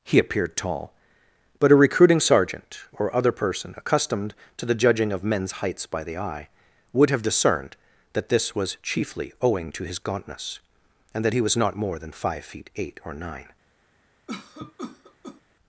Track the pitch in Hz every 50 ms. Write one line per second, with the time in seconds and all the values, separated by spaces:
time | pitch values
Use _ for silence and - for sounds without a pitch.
0 | _ - - 123 - - - 107 90 85 - - - 92 82 69 82 - _ _
1 | _ _ _ _ _ _ _ _ _ _ _ _ 147 139 143 139 143 131 - -
2 | 180 170 170 160 - - 135 104 92 - - - - _ - - - - - -
3 | 104 101 - 127 123 123 113 - 110 95 92 - - 92 - - - - 151 147
4 | - - 120 101 101 107 - _ - - _ - - 117 117 110 120 123 113 110
5 | 110 107 98 90 95 107 110 98 92 92 - - - 95 87 - - - - 80
6 | 78 82 80 87 104 92 78 76 76 _ _ _ _ _ _ _ _ _ - 123
7 | 147 127 143 120 104 107 - - - 139 90 69 67 67 - _ _ _ _ _
8 | _ _ - 110 107 - 123 113 - - - 107 95 92 - _ - - - -
9 | - - - 87 73 - - _ - 123 110 92 82 80 - - 76 85 90 -
10 | _ - 95 101 - - 76 - - - - - _ _ _ _ _ _ _ _
11 | _ _ - 110 110 110 107 123 110 104 - 120 113 101 92 101 107 98 85 78
12 | 80 80 - - - 95 82 76 - - - 71 71 - _ - 92 73 _ -
13 | - 85 71 73 85 85 76 65 62 - _ _ _ _ _ _ _ _ _ _
14 | _ _ _ _ _ - 214 190 - - - - - - _ - 262 - - _
15 | _ - _ _ _ - - _ _ _ _ _ _